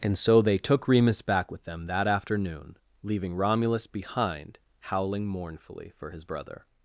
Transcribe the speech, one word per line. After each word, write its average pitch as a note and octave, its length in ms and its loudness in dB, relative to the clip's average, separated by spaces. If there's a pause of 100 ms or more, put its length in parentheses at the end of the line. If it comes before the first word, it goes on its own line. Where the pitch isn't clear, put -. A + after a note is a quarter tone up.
And G2+ 160 0
so A2+ 240 8
they G#2 160 2
took C#3 300 2
Remus A#2+ 340 6
back F#2+ 300 -2
with F#2 140 -14
them E2+ 220 -10
that F#2+ 220 0
afternoon, G2 720 -2 (240)
leaving G2 320 -4
Romulus A2 520 0
behind, F#2 720 -6 (220)
howling G2 460 -2
mournfully E2+ 680 -8
for D#2 180 -12
his E2 140 -14
brother. D2 440 -10 (180)